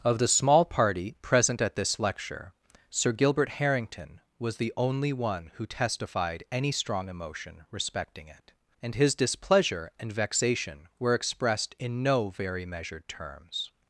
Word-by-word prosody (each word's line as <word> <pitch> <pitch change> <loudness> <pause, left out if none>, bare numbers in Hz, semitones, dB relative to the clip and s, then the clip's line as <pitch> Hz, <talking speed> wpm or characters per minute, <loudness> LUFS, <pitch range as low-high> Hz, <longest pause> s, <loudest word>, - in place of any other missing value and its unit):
Of 120 -1 +3
the 120 +1 +2
small 145 +8 +7
party 100 - 0
present 125 -1 +4
at 115 - 0
this - - 0
lecture, - - -5 0.4
Sir 125 - +2
Gilbert 140 +4 +3
Harrington 135 -6 -2 0.2
was 115 -2 -4
the 115 -1 -3
only 135 +3 0
one 100 -10 -4
who 110 - -8
testified 85 -5 -3
any 135 +3 0
strong 95 -8 -2
emotion 85 -2 -12
respecting 75 - -5
it; 75 +1 -23 0.3
and 120 0 -7
his 140 +3 +4
displeasure 135 - +2
and 115 -1 -9
vexation 105 - -1
were 120 -1 +3
expressed 115 -2 -1
in 125 0 -5
no 130 -6 +2
very 95 -1 -6
measured 85 -2 -10
terms. - - -8
120 Hz, 145 wpm, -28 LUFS, 95-130 Hz, 0.4 s, small